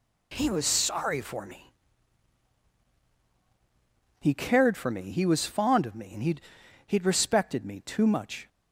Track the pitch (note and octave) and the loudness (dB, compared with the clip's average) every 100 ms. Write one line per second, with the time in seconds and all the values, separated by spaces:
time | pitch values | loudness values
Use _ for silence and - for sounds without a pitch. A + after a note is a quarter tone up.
0 | _ _ _ - C#4+ F3 D3 - - - | _ _ _ -4 -2 0 0 0 0 -2
1 | A3 D3 - B2 F#2+ F2+ - _ _ _ | -4 -4 -6 -10 -12 -18 -20 _ _ _
2 | _ _ _ _ _ _ _ _ _ _ | _ _ _ _ _ _ _ _ _ _
3 | _ _ _ _ _ _ _ _ _ _ | _ _ _ _ _ _ _ _ _ _
4 | _ _ D#3 C#3 - B3 C4 G3 B2+ G2+ | _ _ 0 0 2 4 4 2 -4 -4
5 | F#2 G#2 F#3 D#3 - - G#3+ B3+ B2+ G#2+ | -4 0 2 2 0 -2 2 2 2 -8
6 | F#2+ G2+ D3+ D#3+ - - - - _ G3+ | -12 -4 -2 -4 -8 -20 -20 -20 _ 0
7 | F#3 F#3 - G#3+ - B2+ G2+ G2 - - | 2 2 2 2 2 -6 -6 -12 -8 2
8 | A3 E3 G2+ - - _ _ | 2 2 -4 -14 -16 _ _